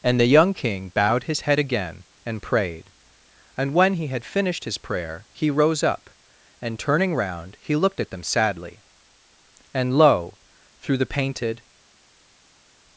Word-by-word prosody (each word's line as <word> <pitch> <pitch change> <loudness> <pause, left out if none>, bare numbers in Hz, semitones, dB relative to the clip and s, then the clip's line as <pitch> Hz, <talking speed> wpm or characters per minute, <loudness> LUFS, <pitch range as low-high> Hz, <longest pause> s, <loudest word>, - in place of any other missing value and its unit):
And 125 0 +3
the 120 - +6
young 155 +9 +7
King 100 - -4
bowed 105 +6 +2
his 155 +1 -2
head 145 0 +2
again, 100 - -3 0.2
and 110 -3 -6
prayed, 85 -6 -2 0.7
and 135 +2 -2
when 185 +2 +5
he 165 -4 -4
had 125 -3 -6
finished 185 -3 -2
his 110 -4 -4
prayer 85 +3 -7
he 155 -1 -1
rose 150 +2 +2
up, - - -1 0.5
and 115 -2 -6
turning 160 - +1
round 90 - -5
he 150 - -1
looked 195 +5 +1
at - - -5
them 90 -2 -11
sadly. 90 -6 -1 0.9
And 130 +1 0
lo! 140 - +5 0.4
through 135 - -1
the 130 - 0
painted 125 -4 -3
125 Hz, 155 wpm, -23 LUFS, 100-150 Hz, 0.9 s, young